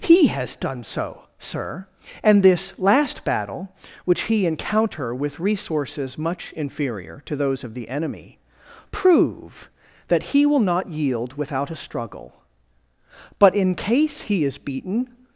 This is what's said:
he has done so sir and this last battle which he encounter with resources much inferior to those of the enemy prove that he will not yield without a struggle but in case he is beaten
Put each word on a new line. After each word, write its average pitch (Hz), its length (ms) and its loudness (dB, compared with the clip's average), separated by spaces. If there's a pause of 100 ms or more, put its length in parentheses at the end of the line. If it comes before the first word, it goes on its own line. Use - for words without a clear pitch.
he 330 260 6
has 131 280 -2
done 135 280 -6
so - 420 -6 (140)
sir 127 480 -6 (360)
and 202 180 6
this 180 380 4
last 233 440 2
battle 113 480 -4 (340)
which - 180 2
he 220 220 2
encounter 165 680 -2
with 143 260 -4
resources 156 800 -2
much 165 360 -6
inferior 123 720 -6
to 151 100 -4
those 135 280 -2
of 113 120 -10
the 120 120 -8
enemy 127 520 -6 (520)
prove 165 760 2 (380)
that 170 160 2
he 285 220 4
will 294 140 4
not 185 300 0
yield 131 460 -2
without 143 360 -4
a 160 40 -6
struggle 107 680 -10 (1000)
but 190 160 6
in 185 200 2
case 277 460 0
he 196 220 0
is 139 140 -2
beaten 190 500 -4 (280)